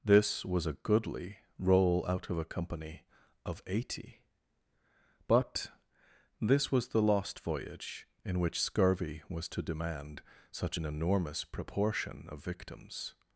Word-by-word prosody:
This 105 -1 +7
was 90 -3 0
a 80 - 0
goodly 105 +2 0 0.2
roll 95 -1 +5
out 90 0 -1
of 85 - -1
a 80 - -1
company 80 -2 -6 0.4
of - - -5
eighty. 110 +6 -4 1.0
But - - +3 0.7
this 135 +5 +4
was 125 -2 +3
the 110 - +3
lost 105 -2 +2
voyage - - -5 0.2
in 90 -1 -1
which 85 -2 +1
scurvy 90 -5 +2
was 85 -2 -4
to - - -3
demand 75 -3 -5 0.3
such - - -2
an 80 - -3
enormous 80 +1 0
proportion 105 +1 -2
of 75 -1 -11
victims. 90 0 -7
90 Hz, 130 wpm, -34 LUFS, 80-100 Hz, 1.0 s, This